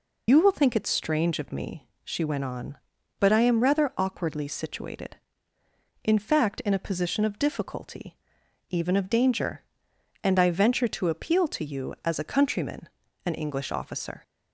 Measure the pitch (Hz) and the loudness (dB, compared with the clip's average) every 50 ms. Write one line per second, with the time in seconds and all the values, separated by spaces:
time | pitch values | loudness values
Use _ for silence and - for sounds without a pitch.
0 | _ _ _ _ _ - 254 311 370 403 - - 294 254 - 247 220 - - - | _ _ _ _ _ 6 6 8 6 6 4 4 2 2 2 0 -2 -2 -6 -4
1 | - - 156 156 165 170 160 - 143 - 147 139 - - 190 156 _ _ _ _ | -2 -2 0 2 2 0 0 -2 -6 -6 -6 -8 -6 -8 -10 -14 _ _ _ _
2 | _ - - - 165 147 147 139 139 131 127 123 123 135 143 - _ _ _ _ | _ -10 -4 -4 -2 -2 -2 -2 -2 -4 -6 -6 -8 -10 -12 -14 _ _ _ _
3 | _ _ _ _ 196 196 214 220 240 247 240 226 240 269 294 311 302 262 _ - | _ _ _ _ 4 4 4 6 4 4 4 4 4 2 4 2 0 0 _ -2
4 | 190 190 _ - 180 160 - 151 147 143 - - - - - - - 52 - - | -4 -4 _ -4 -4 -4 -2 -4 -6 -6 -6 -8 -8 -8 -8 -10 -8 -10 -8 -10
5 | - - - _ _ _ _ _ _ _ _ _ _ _ _ _ _ _ _ _ | -10 -12 -14 _ _ _ _ _ _ _ _ _ _ _ _ _ _ _ _ _
6 | _ - 214 208 - - 294 302 247 202 - - - 208 196 190 - - 190 175 | _ 2 2 2 2 2 2 2 2 2 -2 -2 -2 0 0 0 -2 -4 -2 -2
7 | 180 170 - - 214 220 208 _ 285 294 - - - - - - - - - - | -2 -2 0 0 0 -2 0 _ -2 -2 0 -2 -6 -6 -6 -10 -10 -10 -14 -12
8 | - 180 _ _ _ _ _ _ _ _ _ _ _ _ - 170 165 175 185 196 | -12 -14 _ _ _ _ _ _ _ _ _ _ _ _ -2 0 2 2 2 0
9 | 185 196 - 226 254 262 233 - - 82 - - _ _ _ _ _ _ _ _ | 2 2 2 2 4 2 2 0 -2 -4 -6 -8 _ _ _ _ _ _ _ _
10 | _ _ _ _ - 190 190 185 180 180 170 175 196 233 247 - 247 226 - - | _ _ _ _ 0 2 4 4 4 2 4 4 2 2 2 2 -2 -2 -2 -2
11 | 196 170 156 - - - 320 370 359 - - - 156 147 143 135 131 135 - _ | -2 -2 -2 -4 -2 0 2 2 2 0 -4 -8 -8 -6 -6 -6 -6 -8 -10 _
12 | - 170 165 - 151 - - 269 285 269 - 196 147 110 90 - - - _ _ | -4 -4 -2 -2 -6 -2 2 2 2 2 0 -4 -4 -4 -8 -10 -14 -18 _ _
13 | _ _ _ _ _ 180 - - 156 151 131 135 135 - - 135 131 - 139 - | _ _ _ _ _ -6 -4 -4 -6 -4 -4 -6 -6 -4 -6 -6 -6 -6 -10 -10
14 | - - - - _ _ _ _ _ _ | -8 -10 -12 -14 _ _ _ _ _ _